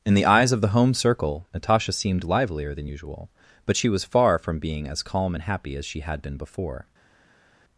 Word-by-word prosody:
In 100 -2 +5
the 100 - +4
eyes 125 +4 +7
of 125 -5 +1
the 110 - +3
home 120 +4 +4
circle, 90 -10 0
Natasha 110 -2 +1
seemed 95 -1 -1
livelier 75 -4 -1
than 75 +1 -10
usual, 75 +1 -13 0.3
but - - 0
she 120 - +2
was 95 -3 -1
far 125 -1 +4
from 85 -2 -6
being 75 -1 -6
as 75 +5 -5
calm 95 -2 -3
and 80 -3 -7
happy 85 -7 -6
as 70 - -9
she 80 - -8
had 75 -1 -7
been 70 -1 -10
before. - - -10
90 Hz, 210 wpm, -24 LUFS, 75-105 Hz, 0.3 s, eyes